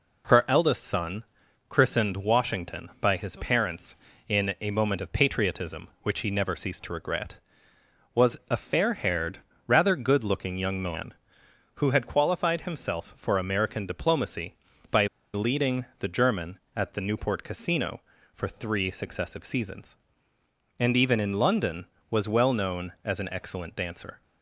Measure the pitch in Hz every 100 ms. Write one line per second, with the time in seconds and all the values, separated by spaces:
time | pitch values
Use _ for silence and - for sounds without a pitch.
0 | _ _ - 120 - 135 165 123 - 92
1 | 85 101 - _ _ _ _ - 131 120
2 | 104 95 98 120 - 98 85 85 95 -
3 | 104 95 98 - - 123 101 82 - -
4 | - - - 104 98 - 104 101 107 98
5 | 90 - 139 - 98 - 85 80 87 _
6 | 104 - 104 101 95 87 95 87 - 82
7 | - 82 - - _ _ _ _ _ _
8 | _ - 123 - _ 117 - 156 214 208
9 | 95 85 82 - _ _ - 127 180 170
10 | 123 139 110 98 95 92 95 95 90 82
11 | - - _ _ _ _ _ - 143 127
12 | - 143 147 - 170 170 - 165 - 85
13 | - - - 98 92 98 107 113 95 90
14 | 165 160 107 - 85 _ _ _ _ 110
15 | 104 _ _ 101 113 143 135 127 123 _
16 | 92 87 127 101 85 92 _ - 101 -
17 | 98 107 - 95 - - - 170 87 -
18 | _ _ _ - 123 - 107 107 92 -
19 | 98 - 85 82 - 131 107 - - -
20 | _ _ _ _ _ _ _ _ 123 123
21 | 127 117 101 98 139 220 110 82 - _
22 | _ 110 101 110 131 117 95 90 90 -
23 | 110 95 95 92 - 92 82 - 87 85
24 | - - _ _